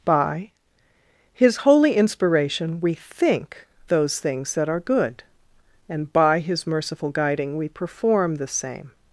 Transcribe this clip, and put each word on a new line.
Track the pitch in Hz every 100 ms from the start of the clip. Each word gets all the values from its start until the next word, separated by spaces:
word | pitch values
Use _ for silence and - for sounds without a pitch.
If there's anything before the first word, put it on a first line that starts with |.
By" | - 151 151 156 208 _ _ _ _ _ _ _ _
His | _ 254 226
holy | 285 196 302
inspiration | 208 214 - 180 160 143 - 165 165
we | 170
think | 160 - - 339 156 135 - - _ -
those | 165 147 -
things | 151 131 135
that | - 151
are | 170
good, | 170 262 131 120 _ _ _ _ _ _ -
and | 156 151
by | 165 156 160
His | 160 165
merciful | - 156 - 156 147
guiding | 143 147 143 139 151
we | 151
perform | - 175 - 226 214 175 151
the | 135
same." | - 131 123 135 _ _